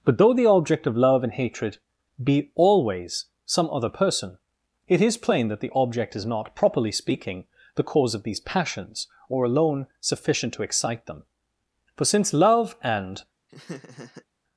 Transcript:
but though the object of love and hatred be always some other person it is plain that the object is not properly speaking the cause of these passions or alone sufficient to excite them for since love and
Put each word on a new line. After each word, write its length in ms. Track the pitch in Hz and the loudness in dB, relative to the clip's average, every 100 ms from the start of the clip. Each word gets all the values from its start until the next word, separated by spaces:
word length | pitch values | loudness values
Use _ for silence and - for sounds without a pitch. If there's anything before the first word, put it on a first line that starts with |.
but 160 | - 117 | 2 4
though 160 | 214 | 4
the 120 | 254 233 | 6 4
object 400 | 190 151 156 139 | 4 2 -2 0
of 100 | 113 | 2
love 280 | 131 131 | 4 4
and 80 | 120 | 0
hatred 460 | 120 120 - 110 - _ _ _ - | -4 -6 -4 -8 -8 _ _ _ -4
be 300 | 131 143 143 | 0 0 0
always 720 | - 180 202 117 92 87 - - _ | 2 4 4 2 -4 -8 -12 -12 _
some 260 | - - 165 | -4 -2 -2
other 200 | 143 113 | -2 -4
person 480 | - 190 - 95 92 _ _ _ _ _ | 0 0 0 -8 -14 _ _ _ _ _
it 140 | 175 | 2
is 160 | 220 220 | 2 0
plain 300 | - 180 113 | 0 0 0
that 120 | 104 | -4
the 120 | - | -4
object 420 | 131 127 117 107 110 | -2 0 -2 -4 -6
is 100 | 107 | -4
not 300 | 113 107 - | -6 -8 0
properly 360 | 202 147 110 | 0 2 -2
speaking 540 | - - 156 - 92 - _ _ - | -4 -4 -6 -6 -12 -14 _ _ -6
the 80 | |
cause 300 | - 156 123 | 0 2 2
of 100 | 110 | -2
these 160 | 110 101 | -8 -10
passions 680 | - 190 165 - 92 110 - _ _ | -6 -4 -4 -8 -12 -14 -16 _ _
or 180 | 127 123 | -2 0
alone 400 | 131 160 139 131 _ | 2 2 0 -8 _
sufficient 540 | - - - 147 123 | -6 -4 -2 -2 -4
to 80 | - | -6
excite 440 | 104 - - 117 - | -6 -4 -4 -6 -10
them 180 | 78 _ _ _ _ _ _ _ - | -18 _ _ _ _ _ _ _ -4
for 80 | |
since 300 | 147 208 - | 0 0 0
love 420 | 147 196 233 220 - | 4 4 4 0 -6
and 420 | 127 107 95 95 _ _ _ - - 135 - - 120 - _ _ _ | -4 -4 -4 -12 _ _ _ -20 -16 -16 -16 -20 -20 -20 _ _ _